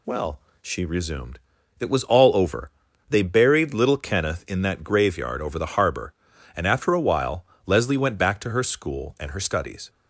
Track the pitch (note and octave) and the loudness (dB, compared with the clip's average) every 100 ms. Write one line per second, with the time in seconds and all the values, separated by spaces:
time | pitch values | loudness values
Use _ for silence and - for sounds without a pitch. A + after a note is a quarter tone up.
0 | - B2 F#2 - _ _ - - F2 F2 | -6 -6 -6 -8 _ _ -10 -6 -4 -4
1 | D#2+ C#2 B1 C2 _ _ _ _ F2+ C3 | -4 -8 -10 -18 _ _ _ _ -2 -2
2 | - B2 B2+ G2 F2+ A#1 - _ _ _ | 4 6 8 6 0 -2 -14 _ _ _
3 | _ G#2+ F2+ A2 B2 D#3 D#3+ A2 B2+ C#3 | _ 0 4 4 6 4 2 2 2 2
4 | - G2 D#2 E2 - F#2 F#2+ F#2 D#2+ G#2 | 0 -2 -2 -6 -6 -4 -2 -4 0 2
5 | G2+ D#2 A#1+ C2 D2+ D#2 D#2 - F#2+ C2 | 2 0 -8 -6 -6 -6 -4 2 2 0
6 | - _ _ _ - - F2+ C3 - F3 | -12 _ _ _ -16 -6 -2 0 0 0
7 | B2+ D2+ C2 F2+ _ _ - G2+ A#2+ C#3 | 2 0 -2 -8 _ _ 0 0 2 0
8 | C3+ G2 F#2 G2+ A#2+ A#2 B2 - D2+ C#2 | -2 0 -2 -2 -6 -4 -4 -8 -8 -8
9 | D2 - D2+ D2 - F2+ A#1+ - - _ | -10 -10 -10 -8 -4 -4 -6 -14 -20 _